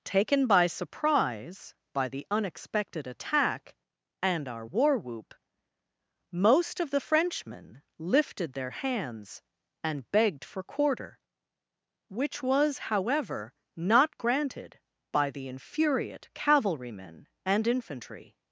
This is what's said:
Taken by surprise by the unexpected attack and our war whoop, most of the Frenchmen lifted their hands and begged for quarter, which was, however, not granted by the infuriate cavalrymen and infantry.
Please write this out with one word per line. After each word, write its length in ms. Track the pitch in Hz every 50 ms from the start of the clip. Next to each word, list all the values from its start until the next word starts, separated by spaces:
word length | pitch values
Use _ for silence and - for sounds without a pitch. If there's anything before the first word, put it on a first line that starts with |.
| _
Taken 440 | - - 196 208 - 277 277 269
by 200 | 226 214 180 175
surprise 1080 | 175 - - - - - - - 311 311 254 170 131 117 107 110 156 190 - - - _ _ _ _ _
by 160 | 139 131 123
the 160 | 139 139 - _
unexpected 760 | 202 220 214 180 _ - - - - 208 202 _ - 170 127
attack 680 | 127 123 _ - - - 294 247 170 113 - _ - - _ _ _ _ _ _ _ _ _
and 260 | - 190 180 160 143
our 180 | 131 117 113
war 340 | 113 113 143 214 277 302 285
whoop, 380 | 220 135 123 117 113 - _ - _ _ _ _ _ _ _ _ _ _ _ _ _ _ _ _ _ _ _
most 500 | - 175 190 208 254 339 339 - - -
of 100 | 349 277
the 100 | - 285
Frenchmen 840 | - - 311 302 339 359 - - - - - 92 - 80 107 143 _ _ _ -
lifted 540 | 160 175 208 - - - - - 180 143
their 180 | 123 135 131 127
hands 720 | - - - 269 254 220 160 127 113 110 104 - - - _ _ _ _ _ _ _ _ -
and 260 | 160 151 143 127 _
begged 340 | - 208 226 214 160 139 -
for 180 | - - 196
quarter, 580 | 180 - - - 285 294 262 - 98 87 113 _ _ _ _ _ _ _ _ _ _ _ _ _ _ _ _ _ _ _
which 340 | 180 214 277 294 - -
was, 360 | - 254 262 277 294 302 269 - - -
however, 640 | 220 202 185 226 269 311 247 156 143 110 104 117 _ _ _ _ _
not 420 | 165 165 190 220 247 294 311 _ -
granted 600 | - 233 254 285 302 262 - - 92 85 - _ _ _ _ _ _ _
by 180 | - 147 147 143
the 180 | 120 139 131 131
infuriate 800 | 127 131 - - - - 320 302 277 214 143 104 92 - - - _
cavalrymen 920 | - - 285 302 285 208 202 165 127 127 123 110 95 95 85 82 80 - _ _ _ _
and 220 | 190 196 214 208
infantry. 680 | 226 247 254 - - 143 123 - - 113 87 - - _ _ _ _